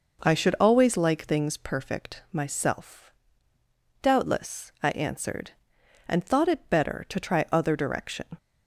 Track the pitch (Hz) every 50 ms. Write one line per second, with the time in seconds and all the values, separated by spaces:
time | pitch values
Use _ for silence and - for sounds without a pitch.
0 | _ _ _ _ - 160 160 - - 190 - - 196 214 233 247 254 247 - 180
1 | 170 165 160 156 - - 160 151 151 151 - - _ - - 135 - - - -
2 | _ - - - - _ - 156 147 - - - - 151 - - - - - -
3 | - - _ _ _ _ _ _ _ _ _ _ _ _ _ _ _ _ _ _
4 | - 269 269 247 - - - - - - - - - - _ _ - 147 - -
5 | 151 135 - - - - - - - - _ _ _ _ _ _ _ _ _ _
6 | _ - - 175 - - 269 277 320 359 330 - - _ - 160 - - - -
7 | - _ - 196 - - 185 160 151 - - 165 160 160 156 147 147 131 - -
8 | - - - - - _ 165 - _ _ _ _ _